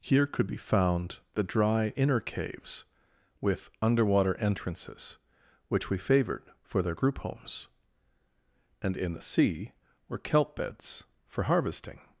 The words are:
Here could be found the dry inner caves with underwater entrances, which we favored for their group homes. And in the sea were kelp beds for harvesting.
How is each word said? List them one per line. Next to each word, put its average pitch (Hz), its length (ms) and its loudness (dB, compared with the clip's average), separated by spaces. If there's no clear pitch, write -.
Here 139 240 4
could 123 220 -2
be - 100 -6
found 90 600 0
the 107 100 0
dry 110 520 2
inner 135 240 2
caves - 680 -8
with - 300 0
underwater 101 560 4
entrances, - 800 -4
which - 220 -2
we 98 80 0
favored 110 460 0
for - 180 -2
their 85 140 -2
group 135 240 0
homes. - 480 -8
And 95 160 -2
in 87 160 -2
the - 80 -8
sea 104 520 0
were - 100 -8
kelp - 380 0
beds - 480 -6
for - 160 -4
harvesting. 123 580 -2